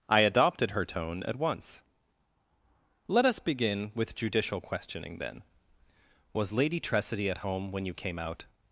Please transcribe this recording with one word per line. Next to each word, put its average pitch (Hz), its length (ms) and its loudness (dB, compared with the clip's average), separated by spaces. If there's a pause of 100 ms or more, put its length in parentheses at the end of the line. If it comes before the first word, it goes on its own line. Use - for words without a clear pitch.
I 107 120 8
adopted 117 500 4
her 101 140 0
tone 85 380 -4
at 113 120 -4
once. 135 480 -6 (1200)
"Let 220 160 4
us 254 140 4
begin 104 560 0
with 113 220 -2
judicial 107 440 0
questioning - 600 -8
then. - 240 -8 (920)
Was 104 180 0
Lady 147 280 2
Tressidy 104 500 0
at 92 160 -4
home 95 300 -4
when 98 120 -2
you 92 100 -4
came 87 260 -6
out?" 82 260 -8 (260)